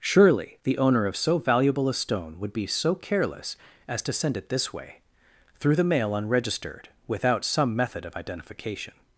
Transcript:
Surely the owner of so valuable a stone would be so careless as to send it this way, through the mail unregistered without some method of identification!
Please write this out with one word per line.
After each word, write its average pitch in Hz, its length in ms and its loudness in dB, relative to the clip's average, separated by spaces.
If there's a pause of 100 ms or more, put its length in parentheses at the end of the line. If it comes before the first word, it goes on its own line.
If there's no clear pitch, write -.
Surely 165 600 6
the 131 160 0
owner 127 260 4
of 98 100 -2
so 170 220 0
valuable 135 500 2
a 131 60 0
stone 85 460 -4
would 101 120 -6
be 107 140 -4
so 160 300 -2
careless 120 600 -4 (320)
as 120 140 -6
to - 100 -4
send 135 240 -2
it 98 140 -8
this 127 240 -4
way, - 260 -14 (600)
through 147 160 4
the 175 80 2
mail 123 320 2
unregistered 107 720 -2 (180)
without 113 380 0
some 127 320 0
method 117 300 -4
of 82 100 -12
identification! 90 760 -10 (240)